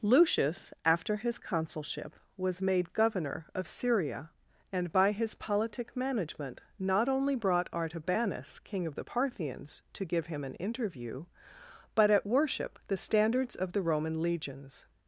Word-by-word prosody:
Lucius, 210 - +5
after 170 +6 +3
his 235 +2 -1
consulship, 155 -3 -4 0.2
was 185 -1 -1
made 185 -2 +1
governor 185 -9 +1
of 185 -2 -3
Syria, 175 - 0 0.4
and 180 -3 -1
by 190 +3 +6
his 220 +1 -2
politic 220 +3 -2
management 195 - -3 0.2
not 190 +5 +3
only 270 +1 +2
brought 185 -7 +2
Artabanus, 170 +6 -2
king 185 -5 -3
of 150 - -6
the - - -5
Parthians, 180 - -3
to 195 - -4
give 170 -1 -1
him 150 -4 -4
an 130 - -7
interview, 175 - -4 0.7
but 210 -1 +7
at 205 -1 +5
worship 265 +7 +1
the 195 - +1
standards 225 +6 +2
of 185 -1 -2
the 200 - +2
Roman 160 -1 0
legions. 140 -5 -4
185 Hz, 145 wpm, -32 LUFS, 160-220 Hz, 0.7 s, but